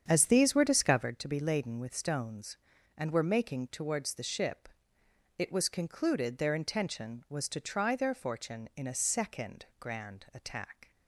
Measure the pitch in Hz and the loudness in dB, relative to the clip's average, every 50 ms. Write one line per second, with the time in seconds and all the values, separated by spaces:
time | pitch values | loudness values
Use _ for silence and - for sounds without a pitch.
0 | _ - 170 156 - - 240 254 277 269 - 285 294 277 269 - - - 139 120 | _ 4 4 4 8 8 8 8 8 8 6 4 4 6 4 4 6 4 4 4
1 | - 120 120 _ - 139 147 143 135 160 156 147 127 117 117 117 123 127 - - | 2 -4 -6 _ -4 -4 -2 0 0 2 0 0 0 -2 -4 -4 -6 -6 -6 -4
2 | - - 156 135 117 113 110 104 107 - - _ _ _ _ _ _ _ _ - | -2 0 0 0 -2 -4 -8 -10 -12 -12 -16 _ _ _ _ _ _ _ _ -6
3 | 156 156 156 165 156 170 208 233 233 - 143 127 127 127 - - 156 151 151 147 | -4 2 2 2 4 4 2 2 2 0 -4 -4 -4 -6 -6 -6 -4 -2 -2 -2
4 | 135 - - - 147 - - - 196 143 - _ _ - _ _ _ _ _ _ | -4 -6 -8 -6 -6 -6 -2 0 -2 -2 -2 _ _ -20 _ _ _ _ _ _
5 | _ _ _ _ _ _ _ - 180 - 156 190 - - - 185 170 160 - - | _ _ _ _ _ _ _ -4 -4 0 0 0 0 0 -2 -2 -4 -4 -4 0
6 | 302 339 302 180 123 120 123 - 156 151 151 160 156 - - 220 202 160 - - | 0 2 2 2 0 -2 0 0 0 2 2 0 -2 -2 -2 -2 -2 -2 -4 -6
7 | 113 110 117 120 - _ 143 147 - - - 151 _ - - 202 202 226 262 247 | -8 -8 -10 -12 -10 _ -6 -6 -6 -4 -6 -8 _ -4 -2 0 0 0 0 0
8 | 269 269 254 - - 131 117 - - - 120 113 113 - _ - 139 127 123 - | 0 -2 -2 -2 -4 -4 -4 -4 -6 -10 -10 -10 -10 -12 _ -6 -6 -4 -2 -2
9 | - - - 240 214 - - - 117 95 - - - _ _ _ - 120 117 110 | 0 0 0 0 -2 -2 -4 -8 -8 -8 -10 -16 -20 _ _ _ -8 -8 -8 -6
10 | 107 104 98 95 - - - 120 _ - - 113 - - - _ - _ _ _ | -8 -10 -12 -14 -18 -16 -16 -14 _ -10 -8 -8 -10 -10 -14 _ -20 _ _ _
11 | _ | _